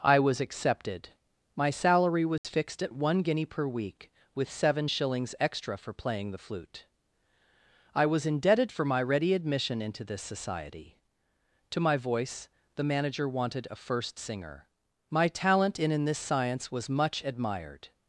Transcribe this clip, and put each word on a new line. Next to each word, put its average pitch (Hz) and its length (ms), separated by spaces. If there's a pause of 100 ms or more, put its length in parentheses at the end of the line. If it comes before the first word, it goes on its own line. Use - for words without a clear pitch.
I 139 140
was 139 240
accepted; - 680 (460)
my 143 140
salary 175 560
was 160 240
fixed - 320
at 180 100
one 147 300
guinea 156 240
per 151 220
week, 117 440 (220)
with 135 160
seven 151 380
shillings 127 560
extra 117 360
for - 140
playing 104 400
the 95 60
flute. - 480 (1080)
I 151 120
was 151 200
indebted 185 460
for 151 140
my 131 180
ready 143 300
admission 139 480
into 107 240
this 98 160
society 80 800 (720)
to 170 100
my 151 160
voice: 123 500 (280)
the 147 80
manager 143 440
wanted 127 420
a 107 60
first - 420
singer. 85 520 (400)
My 160 180
talent 190 500
in 156 140
in 147 140
this 151 140
science 127 520
was 123 160
much 147 380
admired. 101 640 (180)